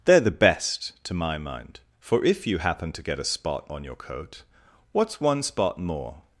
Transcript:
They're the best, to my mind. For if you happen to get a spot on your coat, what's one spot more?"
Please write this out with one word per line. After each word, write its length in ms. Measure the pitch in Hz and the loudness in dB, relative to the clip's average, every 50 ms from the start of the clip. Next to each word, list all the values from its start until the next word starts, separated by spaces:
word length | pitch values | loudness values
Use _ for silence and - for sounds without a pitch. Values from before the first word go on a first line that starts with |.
| _ | _
They're 140 | - 185 170 | 8 8 8
the 120 | 120 107 | 6 4
best, 720 | 85 - 107 95 80 - - - - - - - - _ _ | 2 6 6 6 6 4 -6 -8 -8 -8 -10 -14 -16 _ _
to 100 | - 92 | -6 -4
my 240 | 87 85 80 78 | -4 -4 -4 -4
mind. 420 | 76 76 71 64 60 58 - - - _ _ _ _ | -6 -8 -10 -12 -12 -14 -18 -20 -20 _ _ _ _
For 260 | - - 113 120 - | -2 0 0 2 4
if 220 | 160 202 - - | 2 0 0 0
you 100 | 120 95 | -2 -2
happen 340 | 85 82 90 80 - 85 82 - | 0 0 -2 -2 -2 -6 -10 -10
to 100 | - 73 | -10 -8
get 160 | - 73 67 | -8 -6 -6
a 40 | 69 | -4
spot 440 | - - - - 80 73 65 - - | -6 -6 -4 -4 -6 -6 -6 -8 -10
on 140 | 73 71 71 | -14 -12 -12
your 120 | 67 64 | -14 -16
coat, 460 | _ - - 64 65 80 - - - - _ _ _ _ _ _ _ _ _ _ | _ -14 -12 -12 -12 -12 -14 -18 -20 -20 _ _ _ _ _ _ _ _ _ _
what's 280 | 208 220 220 - - | 0 0 0 -2 0
one 220 | 147 147 143 143 135 | 0 0 2 0 -2
spot 340 | - - - 101 92 - | -4 0 0 0 0 0
more?" 460 | - 90 87 80 73 65 58 65 76 _ _ _ _ | -4 -6 -6 -6 -6 -8 -10 -14 -18 _ _ _ _